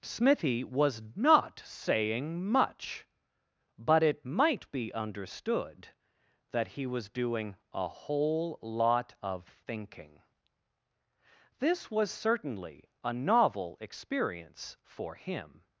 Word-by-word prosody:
Smithy 170 Hz, -, +3 dB
was 130 Hz, -4 st, +1 dB
not 305 Hz, +6 st, +6 dB
saying 125 Hz, +11 st, -1 dB
much, 240 Hz, +7 st, +1 dB, 0.7 s
but 160 Hz, 0 st, +5 dB
it 150 Hz, -2 st, +3 dB
might 260 Hz, -, +2 dB
be 120 Hz, -5 st, -4 dB
understood 105 Hz, -4 st, -4 dB, 0.6 s
that -, -, -1 dB
he 135 Hz, -2 st, -5 dB
was 125 Hz, -4 st, -4 dB
doing 115 Hz, -3 st, -3 dB, 0.2 s
a -, -, -2 dB
whole 155 Hz, +3 st, -1 dB
lot 115 Hz, +2 st, +2 dB
of 95 Hz, -2 st, -5 dB
thinking. 100 Hz, -9 st, -11 dB, 1.4 s
This 330 Hz, 0 st, +1 dB
was 215 Hz, -1 st, +2 dB
certainly 150 Hz, -, -2 dB
a 120 Hz, 0 st, -1 dB
novel 205 Hz, -, +3 dB
experience 85 Hz, -, -5 dB
for -, -, -9 dB
him. -, -, -8 dB
130 Hz, 105 wpm, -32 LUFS, 110-185 Hz, 1.4 s, not